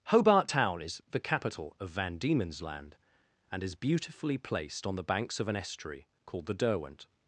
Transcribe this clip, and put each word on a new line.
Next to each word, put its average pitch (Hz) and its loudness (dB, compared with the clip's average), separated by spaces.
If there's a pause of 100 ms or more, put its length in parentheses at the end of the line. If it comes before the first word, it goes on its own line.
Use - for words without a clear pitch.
"Hobart 214 8
Town 98 2
is 78 -8 (100)
the 131 -2
capital 104 -2
of 92 -6
Van 87 -2
Diemen's 90 0
Land, 73 -10 (540)
and 92 -4
is 92 -4
beautifully 147 -2
placed 80 -6
on 95 -2
the 90 -4
banks 98 -2
of 101 0
an 104 0
estuary 76 -8 (200)
called 85 -8
the 104 -2
Derwent. 92 0 (220)